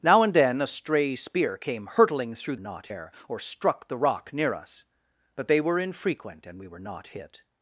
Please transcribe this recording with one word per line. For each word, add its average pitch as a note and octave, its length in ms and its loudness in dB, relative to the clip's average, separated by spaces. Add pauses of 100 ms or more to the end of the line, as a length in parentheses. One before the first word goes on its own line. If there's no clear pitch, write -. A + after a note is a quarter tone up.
Now G3 200 8
and G#3+ 100 0
then C3+ 280 4
a C#3 60 0
stray D3 480 0
spear A#2+ 420 -2
came A2+ 280 -6
hurtling C3 480 2
through C3+ 240 -6
not F#2+ 300 -12
air E2+ 240 -12 (180)
or A2 100 -6
struck - 480 -2
the C3 100 -6
rock B2 360 0
near C#3+ 200 0
us, - 320 -10 (500)
but C3+ 120 -8
they D3+ 140 6
were E3+ 180 0
infrequent F3+ 680 -6
and F2+ 140 -16
we F#2+ 80 -14
were F2+ 120 -16
not F#2+ 300 -12
hit. - 340 -16 (180)